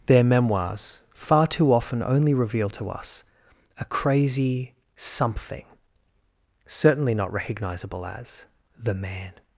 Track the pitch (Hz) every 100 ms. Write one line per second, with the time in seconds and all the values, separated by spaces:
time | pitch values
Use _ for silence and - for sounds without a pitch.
0 | - 127 123 123 120 98 90 101 - -
1 | _ _ - 156 160 - 151 120 - 120
2 | - 135 151 135 113 113 101 - 98 87
3 | - - _ _ _ _ _ - - -
4 | 143 139 139 131 131 127 127 _ _ -
5 | - - 120 107 - - - - _ _
6 | _ _ _ _ _ _ - - 156 143
7 | 135 107 95 98 - 101 95 87 98 92
8 | 90 95 117 - - _ _ _ 113 95
9 | 95 95 92 - _